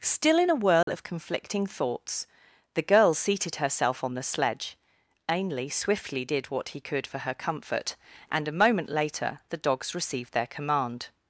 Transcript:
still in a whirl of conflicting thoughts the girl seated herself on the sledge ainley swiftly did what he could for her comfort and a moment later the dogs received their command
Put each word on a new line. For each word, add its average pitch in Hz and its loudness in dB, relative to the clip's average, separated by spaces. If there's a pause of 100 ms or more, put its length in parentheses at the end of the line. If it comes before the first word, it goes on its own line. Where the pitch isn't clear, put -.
still 320 4
in 359 4
a 330 4
whirl 185 4
of - -6
conflicting 190 -4
thoughts - -4 (480)
the 165 2
girl 196 6
seated 190 -2
herself 139 0
on 127 -2
the 127 -6
sledge - -2 (500)
ainley 165 -2
swiftly 147 -2
did 135 -2
what 131 -4
he 147 -10
could 135 -4
for - -10
her 131 -4
comfort - -4 (360)
and 151 -2
a 151 -4
moment 208 4
later 147 -2
the 127 -6
dogs - -2
received 131 -6
their 120 0
command 139 -2 (220)